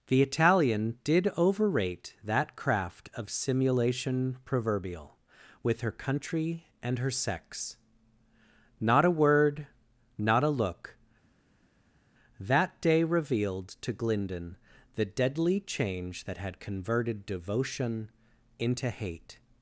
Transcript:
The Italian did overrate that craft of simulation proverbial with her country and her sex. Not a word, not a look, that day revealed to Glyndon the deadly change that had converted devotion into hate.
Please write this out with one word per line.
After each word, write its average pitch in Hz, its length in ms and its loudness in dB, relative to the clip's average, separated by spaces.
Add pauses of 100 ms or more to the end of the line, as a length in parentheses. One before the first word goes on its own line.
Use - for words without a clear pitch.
The 131 140 4
Italian 135 800 4
did 180 340 2
overrate 170 880 0
that 110 320 -2
craft 98 580 -2
of 107 140 -8
simulation 127 1160 0
proverbial 95 760 -4 (440)
with 117 180 0
her 113 100 -2
country 160 760 -4 (160)
and 123 160 -2
her 131 120 0
sex. - 680 -8 (1000)
Not 120 260 4
a 180 60 6
word, 147 560 4 (500)
not 113 280 2
a 151 40 2
look, 113 480 -2 (1400)
that 131 420 0
day 165 220 4
revealed 110 680 0 (120)
to 120 120 -6
Glyndon 92 640 -4 (380)
the 107 100 0
deadly 147 540 0
change 92 680 -6
that 90 120 -8
had 92 240 -8
converted 104 640 -2
devotion 110 840 -4 (480)
into 123 320 -2
hate. - 480 -10 (220)